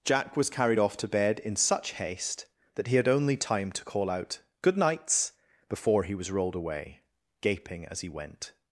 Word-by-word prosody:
Jack 135 -1 +1
was 140 -1 +3
carried 120 -5 +2
off 100 -1 +3
to 110 - -4
bed 105 +1 +2
in 105 -2 -6
such - - +3
haste - - -5 0.3
that - - -4
he 130 - +4
had 125 0 +5
only 140 +1 +4
time 100 -6 -1
to - - -5
call 100 -2 -2
out, 90 -1 -4 0.2
"Good 185 +2 +4
nights!" 155 -3 +3 0.4
before 105 -3 +2
he 100 - -5
was 95 0 -6
rolled 95 -2 -1
away, 80 -4 -7 0.4
gaping 90 -3 -2
as - - -7
he 90 - -8
went. 75 -2 -11
105 Hz, 195 wpm, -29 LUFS, 90-130 Hz, 0.4 s, had